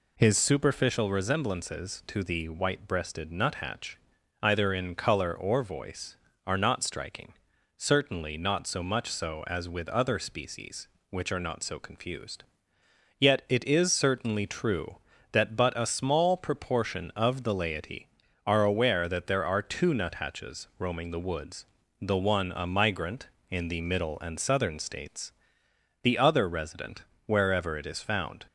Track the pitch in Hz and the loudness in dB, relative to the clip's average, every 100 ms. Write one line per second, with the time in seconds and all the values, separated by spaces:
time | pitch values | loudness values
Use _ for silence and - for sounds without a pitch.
0 | _ _ 113 98 - 143 147 - 127 - | _ _ 6 6 4 4 4 4 0 2
1 | 104 98 98 160 123 107 - 80 92 - | 0 0 0 -2 0 -4 -6 -8 -8 -10
2 | - 101 90 85 80 82 92 92 - 92 | -6 -4 -2 -2 -4 -2 -2 -2 -2 -4
3 | - - 78 85 131 - 65 - - - | -2 -8 -8 -2 -2 -2 -8 -8 -12 -14
4 | _ _ _ _ 107 104 101 92 90 87 | _ _ _ _ 2 4 2 0 -4 -2
5 | - 101 90 87 92 127 107 76 92 - | 2 4 2 -2 0 0 -2 -8 -10 -12
6 | - - _ _ - 95 107 127 - - | -14 -16 _ _ -2 2 2 2 -4 -4
7 | 67 - - - _ _ _ _ - 147 | -8 -12 -18 -20 _ _ _ _ 4 4
8 | 143 90 78 78 92 98 - 92 90 110 | 4 -6 -4 -2 0 0 -2 -4 0 -2
9 | - - 82 78 - 87 87 85 85 113 | -2 -4 -4 -4 -4 -6 -4 -6 -2 0
10 | 131 104 - - 67 - - - - _ | 0 -2 -4 -10 -12 -14 -14 -14 -16 _
11 | _ 92 90 92 87 - - 76 - - | _ -6 -2 -2 -4 -6 -8 -8 -12 -12
12 | 90 82 - - - _ _ _ _ _ | -10 -10 -10 -16 -16 _ _ _ _ _
13 | _ _ 139 135 - 127 - 151 180 - | _ _ 4 4 2 0 4 2 4 4
14 | 139 123 117 107 101 - 117 87 - - | 2 2 0 -2 -2 -4 -2 -2 -4 -12
15 | _ _ _ - - 113 123 120 113 - | _ _ _ 2 2 2 2 2 -4 -2
16 | 131 151 175 180 - 143 - 123 110 90 | 2 4 4 2 -2 -6 0 0 0 -4
17 | 85 - 117 131 117 98 82 76 - - | -8 0 0 2 -2 0 0 -4 -8 -14
18 | - _ _ _ - 107 104 104 123 92 | -14 _ _ _ 2 4 4 4 4 2
19 | 87 90 - 98 85 98 - - 180 131 | 2 -2 0 0 2 0 -2 0 2 2
20 | 87 - 69 - - - - _ 90 85 | -2 -4 -8 -8 -12 -12 -16 _ -4 -2
21 | 85 85 90 82 78 - - _ _ _ | -4 -4 -4 -6 -6 -16 -18 _ _ _
22 | 95 95 101 101 92 85 87 95 107 92 | 0 2 4 2 0 -2 0 4 4 2
23 | 85 123 - _ _ 90 85 85 85 90 | -4 -6 -12 _ _ -4 -2 -2 0 0
24 | 80 76 85 80 - 135 104 76 - 76 | -2 -4 -8 -6 0 0 0 -4 -10 -10
25 | - - - _ _ _ _ _ _ _ | -12 -12 -14 _ _ _ _ _ _ _
26 | 120 107 139 151 92 85 78 - - - | 2 6 4 4 2 -2 -6 -8 -10 -10
27 | - _ - 107 95 92 85 76 76 78 | -20 _ 0 4 4 2 0 -4 -6 -8
28 | - 104 67 - - | -2 -2 -2 -10 -18